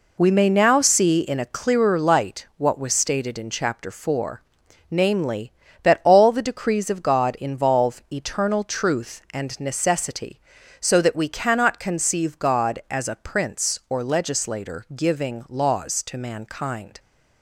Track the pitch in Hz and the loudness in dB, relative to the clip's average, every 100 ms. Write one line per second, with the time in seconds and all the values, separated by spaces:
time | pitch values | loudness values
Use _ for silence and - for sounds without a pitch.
0 | _ - 180 196 196 196 220 269 269 - | _ 0 4 4 4 4 4 4 2 2
1 | 180 165 - 135 120 - - 240 220 175 | 4 2 0 -4 -6 -4 0 2 2 2
2 | 156 160 101 - - _ 143 131 131 - | 4 2 2 -10 -20 _ -2 -2 -4 -2
3 | - 139 123 117 113 - 120 - 95 - | 0 -2 -4 -8 -10 -4 -4 -4 -12 -8
4 | - 139 98 - _ _ _ _ _ 170 | -4 -2 -4 -8 _ _ _ _ _ 0
5 | 190 208 143 107 117 _ _ _ 175 - | 2 0 -2 -4 -8 _ _ _ 2 4
6 | - 190 226 240 254 - - 214 196 185 | 8 8 8 4 -6 -4 -2 -2 -2 -4
7 | 151 131 127 - 139 135 135 131 123 - | 0 2 0 -2 -8 0 2 4 2 -2
8 | _ 143 - - 202 208 202 - 196 131 | _ -10 -8 -4 -2 -2 -4 -2 0 -2
9 | 120 - _ 139 135 - 139 - 180 175 | -4 -18 _ -8 -8 -8 -8 -2 0 0
10 | - - - - _ - - - - 180 | -4 -10 -14 -16 _ -20 -20 -8 2 4
11 | 170 156 151 - 240 233 240 - 202 170 | 4 0 -4 -2 -2 2 0 0 -6 -2
12 | - 175 160 - 143 123 113 113 - 135 | -2 -2 -4 -2 0 2 0 -4 -8 -6
13 | 127 113 - 208 139 - - - _ 131 | -6 -10 -6 -4 -4 -4 -6 -6 _ -6
14 | 123 160 170 139 - 110 95 85 - 135 | -2 -2 -2 -6 -4 -6 -8 -12 -12 -2
15 | 160 147 135 117 117 127 143 110 82 - | -2 0 -4 -8 -10 -2 0 0 -2 -8
16 | - 127 123 110 110 - 139 117 104 - | -6 -10 -8 -10 -12 -8 -8 -8 -12 -20
17 | _ _ _ _ | _ _ _ _